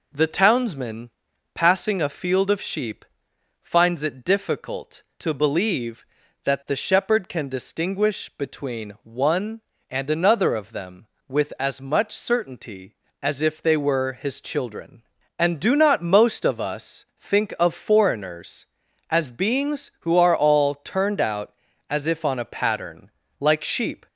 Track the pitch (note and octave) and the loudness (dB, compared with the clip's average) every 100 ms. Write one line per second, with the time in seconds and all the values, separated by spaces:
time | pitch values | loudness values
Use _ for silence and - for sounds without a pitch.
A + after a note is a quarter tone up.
0 | _ C#3+ D#3 - G3 B3 B3 C#3 A#2+ A2 | _ -2 -2 4 4 4 0 -4 -6 -8
1 | A#2+ _ _ _ _ - E3+ F#3 - G3 | -12 _ _ _ _ 2 2 2 0 0
2 | D3 - F3+ F#3 F#3+ G3+ - - A#2+ - | -2 -2 0 0 2 -2 -2 -6 -6 -8
3 | - _ _ _ _ _ _ E3+ F3 E3 | -16 _ _ _ _ _ _ 2 2 0
4 | D3 B2+ C#3+ G3 - D3+ - G2 - - | -4 -6 0 0 0 -6 -4 -10 -10 -20
5 | _ _ E3 C#3 D3 D3+ A3 D#3 A#2 A2+ | _ _ -6 0 2 2 0 -2 -4 -10
6 | _ _ _ _ - C#3 - C#3 - F#3 | _ _ _ _ -2 -2 -2 -4 2 0
7 | - A3 F3+ E3+ C#3 B2+ - - F3 F#3+ | 4 0 0 -6 -4 -4 -6 -4 -4 0
8 | G#3+ G3+ - - C#3 - C3+ A#2 G#2 G2+ | -2 -2 -12 -8 -8 -6 -6 -6 -8 -14
9 | A#2 A#2 C#3+ F3 G#3+ A3 _ _ _ C3 | -14 0 0 2 -2 -10 _ _ _ -6
10 | C3+ D#3 F#3 A3 E3+ A2+ F#2+ A2 F#2 F2+ | -2 2 4 4 2 0 -4 -10 -10 -14
11 | - _ _ C3+ C#3+ - C3+ C3 C3+ D#3 | -20 _ _ -2 0 -2 -4 -4 0 0
12 | A3 - - A#3+ D#3 B2+ - F#2+ F#2+ _ | 0 -4 0 -2 -2 -12 -12 -12 -14 _
13 | _ _ C#3+ C3+ D#3 - E3 D#3 C#3+ C3+ | _ _ -4 0 -2 0 0 2 2 0
14 | C3 B2 C#3+ - - D3 B2 G#2 E2+ G#2+ | -2 -4 -6 -4 -4 -4 -4 -8 -14 -20
15 | _ _ _ - F3 D#3 F#3 C#4+ D4+ A#3+ | _ _ _ -2 -2 2 2 4 4 4
16 | E3+ G3 A#3 - D#3 A2+ G2+ G#2 - - | 4 6 6 2 -2 0 -4 -6 -8 -12
17 | - _ - G3+ G#3 - F3 - - G#3+ | -14 _ 0 0 0 0 0 0 2 4
18 | G3+ A2+ F#2+ E2+ - - - _ _ _ | 4 0 -6 -10 -12 -14 -14 _ _ _
19 | _ E3 C#3 A#2+ G3+ C4 C#4+ D4 - _ | _ 0 0 -2 0 0 -2 -4 -6 _
20 | E3 F3 F3 E3+ D3+ D3 C#3+ C#3+ - F#3+ | 2 4 6 4 4 4 2 -2 -6 -2
21 | G3 G3+ A#2 G#2 G#2 _ _ _ _ D3 | 0 0 -2 -2 -6 _ _ _ _ -4
22 | C#3+ E3 D3 B2+ A#2 - A#2+ G#2+ F2+ E2 | -2 -2 -2 -2 -6 -2 -2 -2 -6 -14
23 | - _ _ _ D3 D#3 - - G#3 - | -20 _ _ _ 2 2 0 -2 -2 -6
24 | _ | _